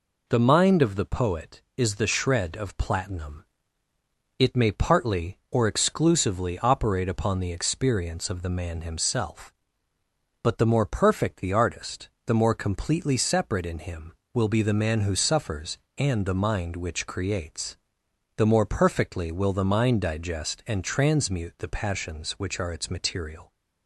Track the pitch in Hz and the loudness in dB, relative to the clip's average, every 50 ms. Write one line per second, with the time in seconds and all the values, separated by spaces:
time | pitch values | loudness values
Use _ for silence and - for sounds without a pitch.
0 | _ _ _ _ _ _ 120 117 120 123 143 170 185 190 190 170 139 104 98 98 | _ _ _ _ _ _ 2 4 6 6 6 8 8 6 6 6 4 2 2 -4
1 | 92 - - - 127 107 87 78 - - - - _ _ _ - 123 110 101 - | -2 -2 0 0 0 0 0 -2 -6 -12 -20 -20 _ _ _ 0 0 0 2 0
2 | 113 95 - - - 147 135 117 92 85 82 104 107 95 - - - - 107 95 | -2 0 0 -2 0 2 2 2 0 -2 -4 -8 -8 -8 -4 -6 -2 -2 -2 -2
3 | 90 98 95 85 76 73 73 71 - _ _ _ _ _ _ _ _ _ _ _ | -2 -6 -8 -8 -8 -10 -12 -16 -18 _ _ _ _ _ _ _ _ _ _ _
4 | _ _ _ _ _ _ _ _ 131 123 - 123 117 110 98 - - - 165 175 | _ _ _ _ _ _ _ _ 0 2 4 2 2 2 2 0 2 4 4 4
5 | - 117 98 87 82 90 - _ _ _ - 127 117 107 - - - - - - | 4 0 -2 -2 -2 -6 -10 _ _ _ 0 0 0 2 0 0 -2 -2 0 2
6 | 151 165 170 - - 113 95 90 90 87 87 - - 120 135 - - 110 95 92 | 2 2 4 4 2 0 -2 -2 -4 -4 -4 0 2 2 2 2 2 0 0 0
7 | 92 92 87 - - 104 95 92 90 87 85 87 - - - _ 135 131 117 95 | 0 -2 -4 -2 -2 -2 0 0 -2 -4 -4 -4 -4 -6 -4 _ 0 0 0 0
8 | 85 85 82 87 - - 92 87 87 90 90 90 87 85 85 82 82 85 80 78 | -2 -4 -8 -8 -6 -6 -6 -6 -4 -4 -4 -4 -4 -4 -6 -6 -6 -8 -6 -4
9 | - - - 131 101 - - - - - _ _ _ _ _ _ _ _ _ _ | -4 -2 -2 -2 -4 -6 -10 -18 -20 -20 _ _ _ _ _ _ _ _ _ _
10 | _ _ _ _ _ _ _ _ - 117 110 - 117 110 113 113 107 - - - | _ _ _ _ _ _ _ _ 0 0 2 4 2 4 4 4 2 0 2 4
11 | 190 214 - - - 98 - - - 92 95 110 117 101 - - - - - - | 4 4 4 4 -2 -4 -4 -6 -4 0 2 4 2 2 0 -6 -12 -12 -12 -14
12 | - _ _ _ _ - 120 110 110 113 110 - - 107 98 - - - 151 170 | -16 _ _ _ _ 0 2 4 4 4 2 0 -2 -2 -2 -2 0 0 -2 0
13 | - 147 131 123 - - - 185 180 _ 113 92 85 85 85 80 - 95 85 80 | 0 -2 0 0 0 0 0 0 0 _ -4 -4 -2 -4 -8 -8 -10 -10 -12 -12
14 | 80 82 - _ _ _ _ 123 113 104 107 110 104 107 104 107 107 110 113 110 | -14 -18 -20 _ _ _ _ 0 2 2 2 2 2 2 2 2 2 2 2 2
15 | 101 101 95 - - - 156 151 - - 80 76 78 - - _ _ _ _ - | 2 0 0 0 2 2 2 0 0 -2 -8 -8 -8 -10 -12 _ _ _ _ -2
16 | 139 143 127 107 95 92 92 92 101 110 110 95 87 85 85 87 87 87 85 - | 0 0 2 0 0 0 0 0 0 0 0 -2 -4 -4 -6 -6 -6 -6 -6 -6
17 | - - - 90 90 98 104 95 76 76 _ - - - - _ _ _ _ _ | -8 -6 -6 -4 -2 -2 -2 -2 -4 -8 _ -10 -10 -10 -12 _ _ _ _ _
18 | _ _ _ _ _ _ _ - 113 107 113 110 104 - - - 180 185 - - | _ _ _ _ _ _ _ 2 4 6 6 4 4 2 2 2 2 2 4 0
19 | 107 - - 95 85 82 82 90 98 98 92 101 95 95 98 107 120 127 123 104 | -4 -2 -4 -6 -6 -4 -2 0 0 0 2 2 2 2 2 4 4 2 2 2
20 | 90 85 78 80 82 87 82 78 76 - - - _ - 113 95 87 - - - | 0 -2 -4 -6 -6 -6 -6 -6 -6 -8 -8 -8 _ -4 -4 -4 -4 -2 0 2
21 | 135 151 156 151 - 92 92 87 82 85 _ _ - 85 - - - 104 98 - | 2 4 2 2 0 -2 -4 -4 -6 -8 _ _ -8 -6 -4 -4 -2 -4 -4 -4
22 | - 90 78 76 78 - - _ 101 87 - - 92 87 85 - - - 92 90 | -6 -8 -10 -10 -10 -10 -8 _ -6 -6 -4 -6 -6 -6 -6 -8 -6 -8 -6 -4
23 | - - - 92 80 76 80 - - _ _ _ _ _ _ _ _ | -4 -4 -4 -4 -8 -8 -12 -16 -20 _ _ _ _ _ _ _ _